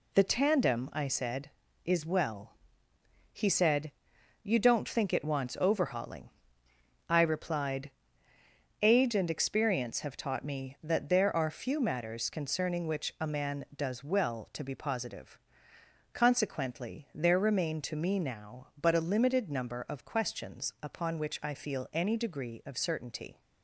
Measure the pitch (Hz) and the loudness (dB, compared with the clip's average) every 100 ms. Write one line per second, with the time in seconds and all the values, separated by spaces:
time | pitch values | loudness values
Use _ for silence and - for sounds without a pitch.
0 | _ - 190 - 285 302 165 117 135 151 | _ 4 4 2 4 4 4 0 -2 -4
1 | 139 - 123 131 139 _ _ _ - 175 | -2 -2 -2 -4 -6 _ _ _ 0 0
2 | 151 185 131 104 107 _ _ _ _ _ | 2 0 0 -4 -14 _ _ _ _ _
3 | _ _ _ - 202 - 170 147 147 _ | _ _ _ -2 0 4 4 2 -2 _
4 | _ _ _ _ 190 226 240 233 127 - | _ _ _ _ 0 4 6 4 2 0
5 | 202 180 151 147 127 - 185 208 160 120 | 2 0 0 -2 -2 0 2 2 -2 -4
6 | - 78 - _ _ _ _ _ _ _ | -8 -10 -14 _ _ _ _ _ _ _
7 | - 170 165 156 - 156 139 135 139 _ | 0 4 4 0 -2 -2 -2 -4 -8 _
8 | _ _ _ _ _ _ _ _ 214 240 | _ _ _ _ _ _ _ _ 6 6
9 | 262 214 175 160 - 208 226 165 120 - | 6 2 0 0 0 2 2 2 -2 -4
10 | 143 - 143 131 147 135 131 135 156 165 | -6 -6 -4 -4 -4 -6 -8 -10 -2 -2
11 | 143 180 202 170 156 - - 302 214 127 | 4 4 4 2 -2 -2 -2 0 0 -2
12 | 113 117 - - 143 - 180 175 165 151 | -4 -6 -4 -4 -4 -2 0 0 -2 -2
13 | - - 151 147 143 143 139 - 139 123 | -4 -4 -4 -2 -2 -4 -8 -4 -4 -4
14 | 143 196 143 117 104 - 131 131 147 123 | 0 2 2 -2 -8 -8 -6 -4 -4 -4
15 | 120 92 65 - _ _ - - - _ | -4 -10 -14 -20 _ _ -20 -20 -20 _
16 | _ - 240 240 - - 131 - 120 - | _ 2 4 4 0 -2 -4 -4 -8 -8
17 | - 151 170 180 208 208 160 156 - 151 | -12 0 4 4 4 2 0 -2 -4 -2
18 | 175 196 151 110 104 123 135 - 165 165 | 0 0 -2 -4 -10 -16 -18 0 2 4
19 | 165 208 247 254 196 139 123 123 - 147 | 2 2 4 2 0 -2 -2 -6 -6 -8
20 | - 220 214 - 98 87 - _ 147 - | -2 -2 -2 -4 -10 -6 -8 _ -12 -6
21 | 165 165 151 - 151 143 147 135 127 160 | -4 -2 -4 -4 -6 -6 -4 -4 -2 -2
22 | 185 220 226 147 123 113 - 131 - 156 | 0 0 -2 -4 -8 -8 -10 -4 -2 -4
23 | 120 - - - _ _ | -6 -10 -12 -16 _ _